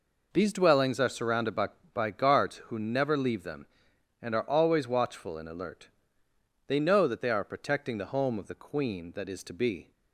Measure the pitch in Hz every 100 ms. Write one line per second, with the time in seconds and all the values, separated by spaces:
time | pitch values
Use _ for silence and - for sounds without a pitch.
0 | _ _ _ 160 208 196 180 139 131 127
1 | 120 - 117 117 110 101 101 _ _ -
2 | 107 - 135 135 95 - - 113 107 123
3 | 143 147 131 110 87 73 71 _ _ _
4 | _ _ 120 110 - 147 165 160 120 123
5 | 120 - 95 80 80 85 90 - - _
6 | _ _ _ _ _ _ - 143 151 202
7 | 156 110 123 110 - 95 - 143 - 110
8 | 92 135 135 110 82 90 - 147 131 92
9 | 85 101 95 92 - 87 120 85 - _
10 | _